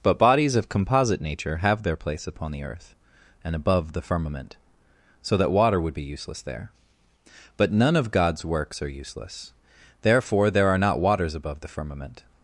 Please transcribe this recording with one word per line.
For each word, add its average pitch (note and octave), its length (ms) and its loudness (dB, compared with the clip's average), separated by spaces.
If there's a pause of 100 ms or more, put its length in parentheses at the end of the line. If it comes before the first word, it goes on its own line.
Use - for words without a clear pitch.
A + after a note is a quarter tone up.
But F#2+ 140 4
bodies C3+ 380 4
of A2 140 0
composite A2+ 520 0
nature D2+ 360 -6
have G#2 260 0
their E2 120 -2
place D2+ 320 -6
upon D#2 260 -8
the C#2+ 120 -10
earth, C#2+ 320 -14 (480)
and E2+ 100 -4
above D#2+ 380 0
the F2 100 -6
firmament, D2+ 540 -4 (640)
so - 140 -2
that F2 160 2
water G2+ 280 4
would E2 140 -4
be D2+ 80 -6
useless C#2+ 400 -12
there. C2 300 -10 (840)
But F#2+ 160 2
none B2 240 4
of A#2+ 160 0
God's E2+ 320 2
works D#2+ 380 -4
are D2 60 -4
useless. - 640 -14 (500)
Therefore G#2+ 480 4
there G2 180 4
are F#2+ 100 2
not F#2+ 220 2
waters F2+ 340 2
above D2 260 -8
the D2+ 80 -16
firmament. C#2+ 560 -10 (200)